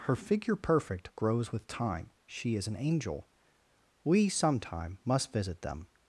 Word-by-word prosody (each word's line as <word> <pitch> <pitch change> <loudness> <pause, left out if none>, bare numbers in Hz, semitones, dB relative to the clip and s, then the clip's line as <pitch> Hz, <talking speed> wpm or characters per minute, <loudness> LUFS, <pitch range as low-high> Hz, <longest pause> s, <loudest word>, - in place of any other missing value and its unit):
Her 130 - +3
figure 210 - +1
perfect 140 - 0
grows 110 +1 +1
with 115 - -6
time! 105 -9 -3 0.2
She 115 -2 -2
is 100 - -2
an 110 -1 -4
angel! 155 +5 -1 0.7
We 195 +6 +6
sometime 95 - 0
Must 130 +2 +2
visit 95 -8 -3
them. 80 +6 -8
115 Hz, 150 wpm, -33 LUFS, 95-155 Hz, 0.7 s, We